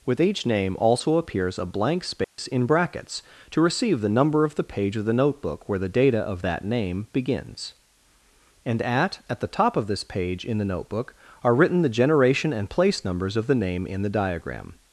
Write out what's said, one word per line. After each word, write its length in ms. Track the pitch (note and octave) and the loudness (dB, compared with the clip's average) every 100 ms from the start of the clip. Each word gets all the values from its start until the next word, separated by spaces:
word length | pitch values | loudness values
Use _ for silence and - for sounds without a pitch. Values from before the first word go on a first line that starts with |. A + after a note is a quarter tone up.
With 160 | - B2+ | -2 2
each 260 | F3+ G3+ A#2+ | 2 2 0
name 280 | G#2 F#2+ F#2+ | 0 0 2
also 380 | A2+ A#2+ - D#3+ | 4 4 2 0
appears 420 | E3 G2 F#2 F#2 | 0 -2 -2 -4
a 60 | |
blank 380 | F#2 G2 A2+ F3 | -6 -2 0 0
space 440 | - - - - - | -4 -6 -8 -6 -4
in 180 | C3 | -2
brackets, 560 | A#2+ D#3 F3+ - - - - - - | 2 2 0 -6 -12 -14 -14 -20 -4
to 100 | - | 2
receive 400 | E3+ - A#3+ C#3 | 2 2 0 2
the 80 | G#2 | 2
number 340 | A2 D3+ D3+ | 4 4 4
of 120 | D3+ | 2
the 80 | - | -2
page 320 | - - G2+ | -6 -2 -2
of 100 | A2 | 0
the 80 | G#2+ | 0
notebook 560 | A#2 C#3+ C3+ E2 D2+ - | 2 2 0 -6 -6 -4
where 100 | G2 | -2
the 100 | F#2 | 0
data 300 | B2 C3+ A2 | 4 4 4
of 240 | - F2+ | -2 -4
that 220 | F#2 E2+ | -2 -4
name 440 | G2+ A#2+ F#2+ F2+ A2 | -2 -2 -2 -4 -4
begins. 640 | C3+ B2+ G#2 - A2 - _ _ _ _ _ _ _ _ _ | -4 -2 -4 -6 -14 -16 _ _ _ _ _ _ _ _ _
And 160 | C3 A2+ | -4 -2
at 380 | B2 B2 F#3 - - | 0 0 0 -4 -10
at 120 | B2 | -6
the 60 | - | -6
top 280 | - A3+ | 0 0
of 120 | E3+ G#2 | 0 -4
this 180 | G2 | -6
page 400 | - G#2 F2+ F2+ | -6 -4 -4 -4
in 120 | - G#2+ | -4 -2
the 80 | |
notebook 500 | G2+ F2+ - G#2 C3 _ - - | -2 -4 -6 -8 -8 _ -20 -2
are 120 | B2+ | 2
written 260 | A#2+ F3 F3 | 4 4 4
the 80 | D3+ | 2
generation 640 | A2 C3 D#3 B2+ C3+ D#3 | 2 4 6 4 4 -2
and 160 | A2+ G2 | -4 -2
place 340 | - G3 - | 2 2 0
numbers 320 | G2 F2+ F#2+ | -4 -2 -2
of 120 | A2 A#2 | -2 0
the 80 | |
name 320 | C3 F#2+ F2+ F2+ | 0 0 -2 -4
in 140 | F#2+ | -4
the 100 | G#2 | -2
diagram. 680 | G#2 F#2+ E2+ C#2 A#1+ G1+ - _ | 0 -2 -4 -8 -12 -14 -20 _